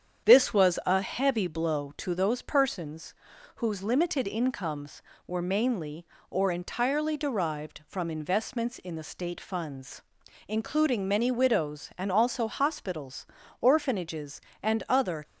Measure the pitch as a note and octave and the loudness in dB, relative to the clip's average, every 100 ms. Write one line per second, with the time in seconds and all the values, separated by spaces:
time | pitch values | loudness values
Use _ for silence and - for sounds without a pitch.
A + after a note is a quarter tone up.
0 | _ _ - B3+ - G#3 F#3 - - F#3+ | _ _ 8 8 8 4 4 4 2 0
1 | G3 - C#4 A3+ F3+ D#3+ E3 D3+ C#3+ - | 0 0 0 2 -2 0 0 0 -2 -8
2 | - F3 F#3+ B3 - C#4 C4+ - D3+ D#3+ | -4 0 0 0 0 2 2 -2 -8 -8
3 | - _ - - - - A#3 G3 G3 C4 | -14 _ -20 -20 -20 -4 -4 -2 0 2
4 | E4+ C#4+ G3+ A3+ B3+ - F3 D3 D3 - | 2 0 -2 0 -2 0 -4 -4 -8 -16
5 | - - - F3 F3+ G3 B3 A3 D3+ D3+ | -20 -20 -6 -4 0 0 0 -2 -4 -8
6 | - - _ F#3 F#3+ F3 F3 - B3 D4 | -12 -20 _ 0 0 0 -6 -2 0 0
7 | D4+ D4+ D4 A3+ E3 D3+ D3+ - _ F#3+ | -2 -2 -2 0 -2 -4 -8 -14 _ -4
8 | E3+ D#3 D3+ G3 - A#3+ A#3 - F#3 D#3+ | -4 -4 0 -2 -2 -4 -4 -6 -8 -8
9 | D#3 - F3 F3 - F#3 D#3 C3+ C3 - | -10 -8 -6 -6 -6 -6 -6 -8 -12 -18
10 | _ _ - - - G#3+ A3 D4+ D#4 A3+ | _ _ -20 -20 -4 -4 -2 0 2 0
11 | F#3+ G#3 A#3+ A#3+ C4 G#3 D3+ D3+ - - | 0 2 2 2 4 4 0 -6 -12 -6
12 | G3 F#3+ A#3+ - A3+ - C#4+ - - D#3+ | 0 2 2 0 -4 0 0 0 -6 -6
13 | C3+ - - - - _ A#3+ D4+ C#4 G#3 | -8 -14 -18 -20 -20 _ 4 4 2 -2
14 | E3+ D#3+ C#3+ - - - G#3+ A3 - C4 | -2 -6 -6 -12 -20 -4 0 0 2 2
15 | G#3 D#3+ - _ | 2 -4 -8 _